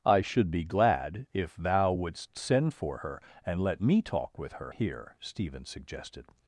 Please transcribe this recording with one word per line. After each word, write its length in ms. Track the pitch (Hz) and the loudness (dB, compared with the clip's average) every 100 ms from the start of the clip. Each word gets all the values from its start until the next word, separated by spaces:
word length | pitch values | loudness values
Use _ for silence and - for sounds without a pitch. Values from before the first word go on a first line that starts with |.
"I 160 | - 101 | 6 4
should 280 | 95 123 92 | 4 2 2
be 140 | 85 | 0
glad 640 | 80 98 113 71 71 85 69 | 0 4 4 4 -2 -8 -6
if 240 | 95 95 | -4 -4
thou 380 | - 87 95 95 | -2 2 4 4
wouldst 480 | 90 85 - - - | 2 -2 -6 -14 -12
send 340 | - 131 156 | 2 2 2
for 260 | - 76 67 | -2 -6 -6
her, 220 | 76 69 - - | -10 -10 -16 -10
and 160 | - 87 | -4 0
let 200 | 95 85 | 0 2
me 200 | 113 214 | 4 2
talk 380 | - 80 62 - | 2 -4 -4 -10
with 140 | 71 | -12
her 180 | - 64 | -10 -12
here," 500 | - 107 60 53 _ | -4 -4 -4 -12 _
Stephen 460 | - - 90 65 - | -14 -8 -6 -8 -14
suggested. 600 | - 69 65 - 69 67 _ | -16 -12 -14 -12 -18 -20 _